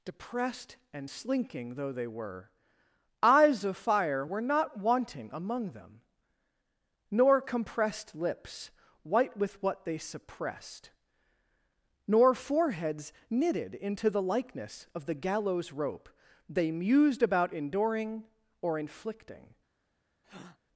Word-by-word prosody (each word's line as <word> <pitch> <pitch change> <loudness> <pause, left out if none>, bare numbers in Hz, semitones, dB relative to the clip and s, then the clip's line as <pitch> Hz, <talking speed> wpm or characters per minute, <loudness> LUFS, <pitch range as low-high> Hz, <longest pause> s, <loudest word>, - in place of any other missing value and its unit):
Depressed 250 +1 -6
and 140 -1 -11
slinking 225 - -4
though 140 0 -5
they 125 -2 -5
were, 105 -5 -10 0.7
eyes 265 -2 +8
of 195 -1 -1
fire 170 - +1
were 195 +10 -5
not 290 -3 0
wanting 215 - 0
among 205 +5 -5
them; 110 -4 -20 1.1
nor 260 +5 +7
compressed 220 -5 -3
lips, 170 +3 -6 0.3
white 225 +8 +1
with 200 0 -3
what 195 0 -2
they 165 -2 -4
suppressed; 155 0 -10 1.2
nor 240 +5 +7
foreheads 175 - -2 0.2
knitted 305 +9 0
into 205 +2 -1
the 205 -1 0
likeness 240 +7 -4
of 170 -4 -9
the 165 - -3
gallows 185 -1 -2
rope 145 +1 -6 0.4
they 165 -3 0
mused 250 - +4
about 180 -5 +3
enduring, 220 +8 -2 0.4
or 165 -3 -1
inflicting. 210 +9 -11
205 Hz, 110 wpm, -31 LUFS, 160-240 Hz, 1.2 s, eyes